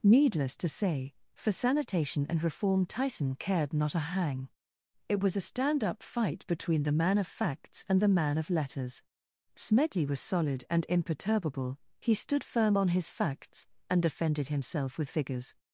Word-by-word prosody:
Needless 205 - +6
to 170 - 0
say, 140 -5 +1 0.2
for 215 - -1
sanitation 190 - +1
and 165 -1 -1
reform 190 +3 +1
Tyson 180 - -1
cared 160 -2 -1
not 150 -1 0
a 170 - +1
hang. 150 -5 -3 0.6
It 205 -1 +1
was 195 0 +2
a - - +1
stand 275 - +1
up 205 +1 -2
fight 200 - -3
between 165 -2 0
the 150 - 0
man 170 +7 +3
of 195 - -1
facts 145 +1 -4
and 190 -1 +4
the 210 - +3
man 160 -6 +3
of 160 - -5
letters. 140 -7 -3 0.5
Smedley 215 - +2
was 140 -1 -1
solid 150 - +1
and 170 -1 +1
imperturbable; 165 -6 -1 0.2
he 230 -2 +2
stood 285 +7 +1
firm 215 -3 +2
on 195 -1 +3
his 175 -1 +1
facts, 140 -4 -4 0.2
and 180 -1 +4
defended 155 -3 0
himself 140 -1 -1
with 155 -3 -2
figures. 135 -5 -3
170 Hz, 170 wpm, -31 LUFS, 145-200 Hz, 0.6 s, Needless